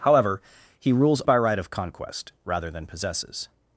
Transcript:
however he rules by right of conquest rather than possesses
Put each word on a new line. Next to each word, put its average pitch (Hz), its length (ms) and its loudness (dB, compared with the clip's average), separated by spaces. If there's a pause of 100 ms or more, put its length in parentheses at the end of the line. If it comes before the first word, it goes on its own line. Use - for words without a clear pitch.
however 117 400 4 (380)
he 135 120 0
rules 135 300 2
by 127 160 4
right 110 220 2
of 87 100 -8
conquest - 600 -10 (140)
rather 85 260 -4
than 82 160 -10
possesses - 640 -10 (280)